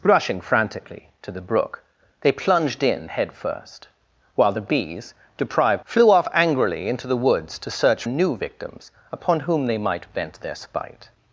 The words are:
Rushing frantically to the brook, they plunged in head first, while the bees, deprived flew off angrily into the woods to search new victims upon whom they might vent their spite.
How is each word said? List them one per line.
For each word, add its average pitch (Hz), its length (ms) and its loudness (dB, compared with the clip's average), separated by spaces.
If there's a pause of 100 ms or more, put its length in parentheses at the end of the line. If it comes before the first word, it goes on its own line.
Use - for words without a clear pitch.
Rushing 147 380 2
frantically - 680 -2 (120)
to - 100 -10
the 92 140 -10
brook, - 380 -2 (380)
they 143 100 4
plunged 160 500 0
in 104 260 -2
head 110 240 -4
first, - 560 -10 (460)
while 107 180 4
the 101 160 -6
bees, 98 460 -4 (240)
deprived 117 480 0
flew 226 260 6
off 180 220 4
angrily 120 560 2
into 127 180 -6
the 123 160 0
woods 90 360 0
to - 120 -10
search - 360 2
new 139 300 0
victims - 560 -10 (180)
upon 165 300 0
whom 143 280 0
they 110 100 0
might 95 340 -2
vent 80 300 -8
their 73 140 -8
spite. - 520 -10 (240)